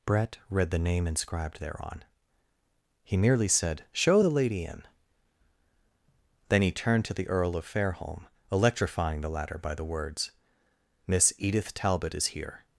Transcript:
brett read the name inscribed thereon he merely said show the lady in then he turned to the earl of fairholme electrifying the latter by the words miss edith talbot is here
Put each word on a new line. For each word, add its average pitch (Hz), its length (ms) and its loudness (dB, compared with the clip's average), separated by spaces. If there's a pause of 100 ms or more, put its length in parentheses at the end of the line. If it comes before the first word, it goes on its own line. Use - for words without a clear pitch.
brett 107 320 0 (120)
read 92 220 2
the 87 80 2
name 87 280 2
inscribed 80 520 -4
thereon - 440 -10 (1000)
he - 140 -2
merely 113 300 4
said - 440 0
show 202 320 4
the 185 80 4
lady 120 340 0
in 73 200 -12 (1600)
then 101 140 6
he 92 100 4
turned 113 340 2
to - 80 -8
the 90 140 -4
earl 90 280 0
of 80 100 -4
fairholme 90 600 -4 (260)
electrifying 90 720 0
the 78 80 -4
latter 78 280 -6
by 76 180 -6
the 80 80 -8
words 78 480 -6 (760)
miss 92 320 4
edith 98 360 0
talbot 90 420 0
is - 120 -2
here 73 360 -8 (140)